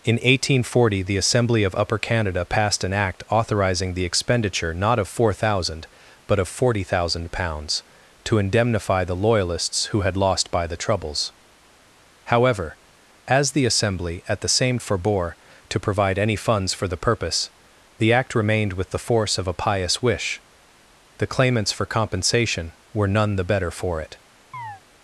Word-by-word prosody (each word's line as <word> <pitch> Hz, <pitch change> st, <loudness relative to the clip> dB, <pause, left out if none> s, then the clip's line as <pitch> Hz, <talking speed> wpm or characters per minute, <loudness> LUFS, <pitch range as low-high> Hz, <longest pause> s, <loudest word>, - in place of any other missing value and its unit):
In 115 Hz, +1 st, +2 dB
eighteen 130 Hz, +1 st, +4 dB
forty 110 Hz, -4 st, +2 dB
the 100 Hz, +2 st, -2 dB
Assembly 120 Hz, +3 st, +3 dB
of 95 Hz, -, -1 dB
Upper 105 Hz, +1 st, 0 dB
Canada 100 Hz, -5 st, 0 dB
passed 105 Hz, +3 st, +1 dB
an 95 Hz, -, -2 dB
Act 100 Hz, -2 st, -1 dB
authorizing 100 Hz, -4 st, +1 dB
the 90 Hz, 0 st, -3 dB
expenditure 95 Hz, -3 st, 0 dB
not 105 Hz, +8 st, +1 dB
of 105 Hz, -3 st, 0 dB
four 115 Hz, +1 st, +1 dB
thousand, 95 Hz, -6 st, -2 dB, 0.4 s
but 105 Hz, -, +1 dB
of 95 Hz, -, 0 dB
forty 120 Hz, +2 st, 0 dB
thousand 85 Hz, -1 st, -2 dB
pounds, 80 Hz, -5 st, -3 dB, 0.4 s
to 110 Hz, -, +2 dB
indemnify 100 Hz, -2 st, +1 dB
the 90 Hz, 0 st, -4 dB
loyalists 95 Hz, -4 st, +1 dB
who 110 Hz, -, -1 dB
had 95 Hz, -1 st, -1 dB
lost 95 Hz, -1 st, +2 dB
by 85 Hz, -, -1 dB
the 85 Hz, 0 st, -8 dB
'troubles.' 75 Hz, 0 st, -2 dB, 0.9 s
However, 120 Hz, -3 st, +2 dB, 0.5 s
as 135 Hz, +2 st, +4 dB
the 140 Hz, -2 st, +2 dB
Assembly, 95 Hz, -6 st, 0 dB
at -, -, -3 dB
the -, -, -5 dB
same 125 Hz, -2 st, +4 dB
forbore 95 Hz, -5 st, -2 dB, 0.3 s
to -, -, -2 dB
provide 100 Hz, -2 st, 0 dB
any 105 Hz, +1 st, +1 dB
funds 100 Hz, -4 st, 0 dB
for -, -, -4 dB
the -, -, -5 dB
purpose, -, -, 0 dB, 0.5 s
the 115 Hz, +1 st, +4 dB
Act 130 Hz, +1 st, +2 dB
remained 110 Hz, -3 st, +1 dB
with 95 Hz, -1 st, -6 dB
the -, -, -4 dB
force 110 Hz, -6 st, +1 dB
of 95 Hz, -, -4 dB
a 90 Hz, -, -3 dB
pious 90 Hz, -2 st, 0 dB
wish. -, -, -1 dB, 0.8 s
The -, -, -1 dB
claimants 125 Hz, -7 st, +2 dB
for 100 Hz, -, -4 dB
compensation 105 Hz, -4 st, 0 dB, 0.2 s
were 105 Hz, -2 st, 0 dB
none 105 Hz, 0 st, +1 dB
the 95 Hz, -, -2 dB
better 95 Hz, -4 st, -1 dB
for 85 Hz, -2 st, -5 dB
it. -, -, -14 dB
100 Hz, 165 wpm, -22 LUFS, 90-115 Hz, 0.9 s, eighteen